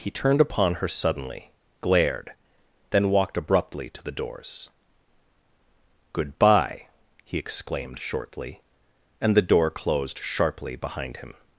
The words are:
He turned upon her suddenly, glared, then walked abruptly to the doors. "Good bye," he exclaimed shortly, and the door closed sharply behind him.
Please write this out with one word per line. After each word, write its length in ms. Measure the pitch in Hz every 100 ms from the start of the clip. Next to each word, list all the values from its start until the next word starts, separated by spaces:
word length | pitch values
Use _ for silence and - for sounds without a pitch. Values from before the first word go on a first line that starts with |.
He 80 | 104
turned 320 | - 135 143
upon 320 | 143 - 92
her 120 | 87 92
suddenly, 640 | - 85 80 64 52 - _ _ _
glared, 500 | 90 90 76 60 - - _ _ _ _ _
then 220 | 101 98
walked 260 | 98 95 -
abruptly 500 | 78 95 - 76 62
to 100 | -
the 100 | 76
doors. 600 | 69 64 57 - - - _ _ _ _ _ _ _ _ _ _ _ _ _ _
"Good 280 | - 76 -
bye," 480 | 107 104 62 50 - _ _ _
he 140 | _ 76
exclaimed 640 | - - - 76 64 65
shortly, 640 | - 65 58 - 65 - _ _ _ _ _ _
and 160 | 110 104
the 60 |
door 280 | 90 87 80
closed 480 | - 87 73 69 -
sharply 600 | - - 82 - 69 65
behind 400 | 71 - 65 -
him. 160 | - - _